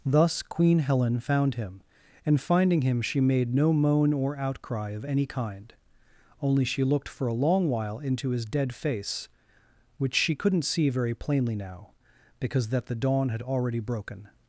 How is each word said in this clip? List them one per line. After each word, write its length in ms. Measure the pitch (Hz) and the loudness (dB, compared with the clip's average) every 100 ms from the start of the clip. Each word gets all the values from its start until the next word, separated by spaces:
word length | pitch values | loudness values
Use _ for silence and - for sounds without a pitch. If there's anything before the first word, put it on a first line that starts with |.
Thus 360 | 135 147 165 - | 4 4 4 0
Queen 380 | - - 170 170 | -8 2 4 4
Helen 400 | 143 131 120 120 | 4 2 2 0
found 360 | - 143 139 | 0 2 2
him, 280 | 123 101 95 _ _ _ _ | -2 -8 -10 _ _ _ _
and 160 | - 147 | 0 0
finding 400 | - 175 185 170 | 4 2 4 2
him 200 | 131 123 | 2 0
she 180 | 113 139 | 0 2
made 340 | 131 131 120 | 2 2 2
no 180 | 127 156 | 2 4
moan 420 | 156 147 147 147 | 4 4 4 2
or 220 | 143 135 | 2 -2
outcry 540 | 143 135 135 - 113 104 | -2 -6 -6 -6 -6 -4
of 140 | 104 | -6
any 220 | 139 139 139 | -2 -2 0
kind, 480 | - 110 98 107 - _ _ _ - _ _ | -4 -6 -8 -16 -20 _ _ _ -20 _ _
only 220 | 139 139 | 0 2
she 200 | 127 - | 0 0
looked 240 | 131 143 - | 0 0 -2
for 200 | - 127 | -6 -4
a 60 | |
long 360 | 117 143 190 170 | 0 2 2 2
while 280 | 117 107 110 | 0 -4 -6
into 320 | 143 127 135 | -4 -2 -2
his 160 | 123 110 | -4 -2
dead 280 | 147 131 | -2 -2
face, 540 | 123 151 113 101 - - _ _ _ _ _ _ _ | -4 -4 -4 -6 -10 -12 _ _ _ _ _ _ _
which 180 | 135 - | -2 0
she 200 | - 147 | 0 0
couldn't 260 | 202 180 | 0 0
see 260 | - - 147 | 0 0 0
very 260 | 127 120 | 0 -2
plainly 400 | 117 - 143 120 | -4 0 0 0
now, 360 | 107 95 90 101 _ _ _ _ _ | -2 -8 -12 -18 _ _ _ _ _
because 300 | 131 135 110 | -2 -2 0
that 160 | 127 - | -2 -2
the 100 | 120 | -2
dawn 320 | 135 135 135 | 0 2 0
had 140 | 113 | -4
already 380 | 123 131 123 117 | -2 -2 0 -2
broken. 500 | 107 113 - 98 104 _ | -4 -6 -6 -14 -16 _